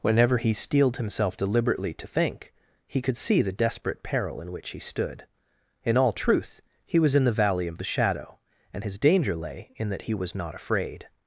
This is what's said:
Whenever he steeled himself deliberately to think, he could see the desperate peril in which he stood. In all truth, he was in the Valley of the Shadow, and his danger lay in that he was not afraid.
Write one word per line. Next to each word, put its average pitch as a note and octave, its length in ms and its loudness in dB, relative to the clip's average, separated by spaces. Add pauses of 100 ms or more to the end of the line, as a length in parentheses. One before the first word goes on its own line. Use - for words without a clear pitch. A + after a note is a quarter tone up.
Whenever A#2+ 360 4
he A2+ 160 2
steeled C3+ 440 2
himself G#2 400 -2
deliberately G2+ 560 0
to - 140 -12
think, - 460 -4 (340)
he C3+ 140 -2
could B2 160 0
see G3 240 4
the G2 100 0
desperate - 520 -2
peril E2+ 380 -4
in F2 100 -10
which F2 200 -10
he - 80 -10
stood. - 460 -6 (580)
In A#2 140 2
all B2+ 140 4
truth, - 480 -2 (260)
he - 140 0
was D3+ 160 4
in C#3 80 6
the B2 80 4
Valley G2+ 360 0
of E2+ 100 -8
the - 60 -8
Shadow, F#2+ 560 -2 (340)
and G2+ 100 -6
his G2+ 160 -6
danger C#3+ 380 4
lay D#2+ 400 -8
in G#2+ 140 -4
that G2 140 -6
he A2 100 -2
was F#2+ 200 -2
not E2+ 220 -6
afraid. - 540 -4 (180)